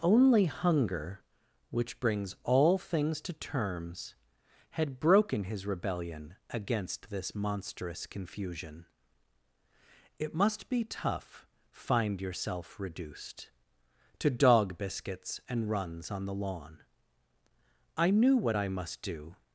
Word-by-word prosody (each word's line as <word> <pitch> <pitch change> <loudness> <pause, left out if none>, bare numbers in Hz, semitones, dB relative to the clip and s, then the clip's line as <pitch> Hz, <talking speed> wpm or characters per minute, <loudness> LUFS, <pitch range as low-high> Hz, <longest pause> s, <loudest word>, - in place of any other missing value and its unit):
Only 220 +4 +8
hunger, 105 - 0 0.5
which 120 0 -3
brings 105 -5 0
all 145 +9 +6
things 155 -4 -1
to 175 - -6
terms, 95 - -5 0.6
had 145 -5 -2
broken 190 - +5
his 100 0 -6
rebellion 85 -4 -4
against 105 -4 -3
this 95 -1 -5
monstrous 100 -4 -4
confusion. 85 -4 -8 1.3
It 155 0 -4
must 205 +6 +1
be 245 -3 +1
tough 225 - -5 0.2
find 110 -6 0
yourself 90 0 -5
reduced 85 -5 -9 0.7
to - - +4
dog 120 -8 +6
biscuits 100 0 -5
and 115 -3 -2
runs 90 -6 -3
on 100 -2 -4
the 100 - -4
lawn. 90 -6 -6 1.2
I 170 +3 +4
knew 240 +6 +7
what 190 - +2
I 100 -1 0
must 90 -4 -5
do. 85 -3 -7
100 Hz, 115 wpm, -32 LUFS, 90-150 Hz, 1.3 s, Only